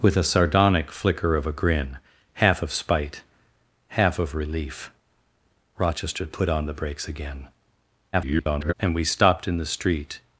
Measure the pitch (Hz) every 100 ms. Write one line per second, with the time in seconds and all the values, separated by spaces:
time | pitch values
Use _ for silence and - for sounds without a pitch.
0 | 104 92 87 - 85 95 98 87 76 -
1 | 98 82 85 78 76 76 87 78 67 65
2 | _ _ _ - 101 90 73 - - 80
3 | 73 - _ _ _ _ _ _ _ -
4 | 95 87 80 78 76 80 71 - - _
5 | _ _ _ _ _ _ _ - 87 82
6 | 92 - 80 - 87 78 76 73 76 71
7 | - 73 71 67 65 _ _ _ _ _
8 | _ 92 69 78 78 73 76 - 95 82
9 | 80 - 98 90 - 85 78 - 92 80
10 | 73 - _